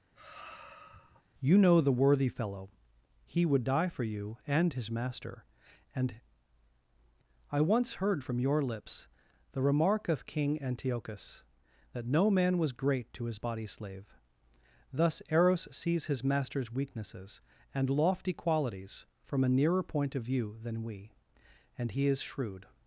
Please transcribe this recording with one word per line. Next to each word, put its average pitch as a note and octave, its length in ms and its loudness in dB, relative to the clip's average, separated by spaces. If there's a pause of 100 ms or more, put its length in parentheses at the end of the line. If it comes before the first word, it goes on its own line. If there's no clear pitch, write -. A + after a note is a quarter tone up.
(1400)
You D3 180 4
know F3 240 8
the C#3 100 4
worthy C3+ 380 4
fellow. G2 400 -6 (560)
He F3 200 0
would C#3 180 2
die C#3 260 0
for C#3+ 140 -6
you G#2+ 340 -4 (100)
and D3+ 260 2
his A#2 160 -6
master, A#2 560 -6 (500)
and B2+ 200 0 (1400)
I C#3+ 100 2
once A3 340 2
heard F#3 280 -2
from A#2+ 180 -2
your C#3+ 240 2
lips - 440 -6 (460)
the C3+ 100 -2
remark D#3 460 2
of D#3 180 -2
King D3 360 -2
Antiochus, B2 800 -6 (500)
that A#2+ 140 -6
no E3 240 4
man F3+ 280 4
was D3+ 140 0
great C3+ 420 -2
to A#2+ 100 -6
his A2+ 140 -6
body A2+ 300 -6
slave G2 480 -12 (800)
thus D#3+ 380 0
Eros F3 400 4
sees E3+ 340 -2
his C3 180 -2
master's C3+ 480 -2
weaknesses A2 720 -6 (320)
and C3+ 160 0
lofty E3 440 2
qualities B2 760 -4 (160)
from C3 200 0
a B2+ 60 4
nearer D#3 340 4
point C#3+ 320 -2
of B2+ 80 -2
view A2+ 380 -2
than A2+ 220 -6
we, G#2 300 -10 (640)
and A#2 160 -2
he C#3 140 0
is C#3 140 2
shrewd. G2 460 -6 (200)